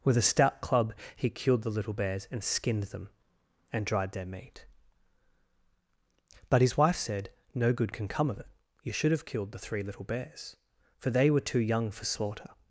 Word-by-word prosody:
With 130 -3 +4
a - - +5
stout 135 +3 +6
club 115 -3 +2 0.2
he 125 - -1
killed 125 -2 +1
the - - -2
little 110 0 -3
bears 95 -1 -3
and 120 -6 -6
skinned 110 -1 +1
them 100 0 -10 0.6
and 110 -2 -2
dried 95 -2 -1
their 95 -2 -6
meat. 95 0 -14 1.8
But 125 - +6
his 125 -1 +4
wife 155 +4 +6
said, 100 - -4 0.2
"No 120 -2 +3
good 120 -2 -1
can 105 - -6
come 150 +8 0
of - - -6
it. - - -14 0.4
You - - -5
should 155 - +2
have 160 -3 0
killed 105 -4 -5
the - - -11
three 105 -2 -5
little 100 -1 -10
bears, 120 +5 -7 0.4
for - - -2
they 130 +4 +5
were 145 -2 +4
too 125 - 0
young 115 -1 +1
for 105 - -11
slaughter." 105 0 -3
115 Hz, 195 wpm, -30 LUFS, 100-125 Hz, 1.8 s, stout